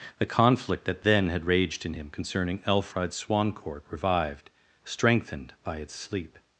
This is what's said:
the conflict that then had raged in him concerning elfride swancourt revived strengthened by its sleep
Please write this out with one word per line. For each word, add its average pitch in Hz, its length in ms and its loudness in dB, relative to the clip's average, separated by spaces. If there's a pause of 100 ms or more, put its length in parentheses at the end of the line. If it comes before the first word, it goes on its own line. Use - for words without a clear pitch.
(180)
the - 80 2
conflict 117 600 2
that - 180 -4
then 101 260 6
had 82 180 -2
raged 90 400 2
in 80 80 -4
him 78 180 -8
concerning 90 560 -4
elfride 95 460 0
swancourt 104 760 -2
revived 80 600 -2 (340)
strengthened 101 720 0 (100)
by 80 140 -6
its 76 160 -10
sleep - 440 -8 (220)